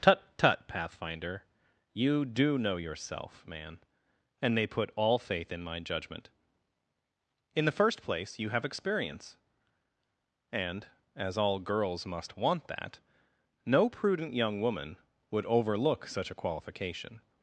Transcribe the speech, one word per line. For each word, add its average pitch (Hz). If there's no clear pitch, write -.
"Tut, -
tut, -
Pathfinder! 82
You 143
do 135
know 104
yourself, -
man, 80
and 120
may 110
put 104
all 110
faith 85
in 87
my 85
judgment. 82
In 156
the 156
first 220
place 92
you 107
have 117
experience; 151
and, 95
as 95
all 101
girls 95
must 87
want 147
that, -
no 160
prudent 175
young 110
woman 90
would 104
overlook 113
such -
a 92
qualification. 90